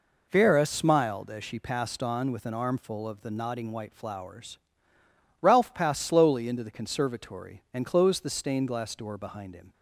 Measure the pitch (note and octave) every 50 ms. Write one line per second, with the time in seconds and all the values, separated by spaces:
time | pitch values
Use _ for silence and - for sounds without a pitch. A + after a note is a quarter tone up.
0 | _ _ _ _ _ _ - F#3 A3 G#3+ D#3+ C#3+ D3 - - - - D#3+ D#3 D3
1 | B2+ A2 G2+ G2 G2 - A2 G#2+ - - - A2+ - - B2+ B2 A#2+ - - -
2 | C3 A#2+ A#2 A#2+ C3 C3+ A#2+ A2 - A#2+ A2 A2+ B2 B2+ B2+ C3 _ - A2 G#2
3 | A2 A2 G#2 G2+ _ A#2 G#2+ A2 A#2 A#2 B2 A#2+ A#2 A2 A2 A2+ G#2+ G#2 _ -
4 | - A2 G2+ F#2+ F#2 F2+ F#2 A2+ - - - _ _ _ _ _ _ _ _ _
5 | _ _ _ _ _ _ _ _ - F#3 A#3 B3+ A#3 - _ - F3 D3+ C#3 -
6 | - - E3 E3 E3 D#3+ C#3 A#2+ A#2 A#2+ B2 B2 A#2 G#2+ - - A2 - - -
7 | C#3+ C3 A#2+ A2 - - G2 F#2 F#2 F#2 G2 G2+ _ _ - B2+ B2 - - F3
8 | F#3 F#3+ F3+ - - C#3+ - - - C#3+ C3+ C3+ C3+ B2+ B2 A#2 A2 G#2 - -
9 | A2+ G#2 G#2 G2 G2+ G2 - G#2 G2+ F#2+ F2 F2 F#2 F#2+ _ _